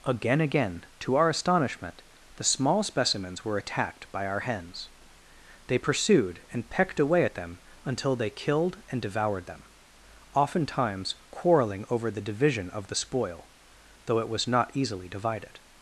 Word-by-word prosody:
Again 125 +2 +2
again, 135 - 0
to 130 - 0
our 165 +3 +6
astonishment, 180 +3 0 0.4
the - - -9
small 155 +10 +4
specimens 105 - 0
were 105 -2 -1
attacked - - -4
by 95 +1 -4
our 100 +1 -2
hens. 95 -6 -6 0.8
They - - +3
pursued 90 -1 +3
and 120 -3 -6
pecked 190 -4 +1
away 170 +4 +5
at - - 0
them 85 0 -10 0.2
until 135 0 -1
they 110 -4 -2
killed 160 - -1
and 125 -3 -3
devoured 105 -3 -2
them, - - -15 0.7
oftentimes 135 - 0 0.2
quarreling 120 - +3
over 115 -2 -1
the 105 +1 -7
division 110 -2 +1
of 105 +1 -9
the - - -7
spoil, - - -2 0.6
though 115 -1 +2
it 115 - -4
was 110 -2 0
not 120 -1 +3
easily 105 -10 -3
divided. 105 +3 -6
115 Hz, 150 wpm, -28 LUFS, 100-140 Hz, 0.8 s, our